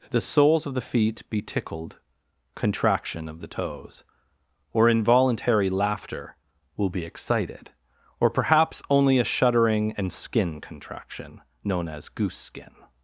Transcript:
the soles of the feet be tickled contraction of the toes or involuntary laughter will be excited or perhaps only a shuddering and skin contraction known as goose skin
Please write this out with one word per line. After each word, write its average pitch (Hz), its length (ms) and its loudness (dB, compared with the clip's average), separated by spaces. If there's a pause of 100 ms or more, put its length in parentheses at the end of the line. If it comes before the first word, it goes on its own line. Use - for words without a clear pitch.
the 117 120 2
soles 151 440 4
of 139 80 -4
the 127 80 0
feet 113 480 0
be 104 120 0
tickled - 560 -6 (580)
contraction 98 760 0
of 80 100 -12
the 82 80 -10
toes 78 580 -10 (680)
or 113 160 4
involuntary 113 840 2
laughter 95 640 -4 (400)
will 101 140 0
be 87 140 -4
excited - 680 -4 (500)
or 117 100 4
perhaps 151 600 0
only 139 280 6
a 120 60 2
shuddering 113 760 2
and 95 140 -2
skin 87 480 -2
contraction - 800 -14 (220)
known 90 240 0
as 76 200 -10
goose 104 300 -2
skin - 340 -12 (320)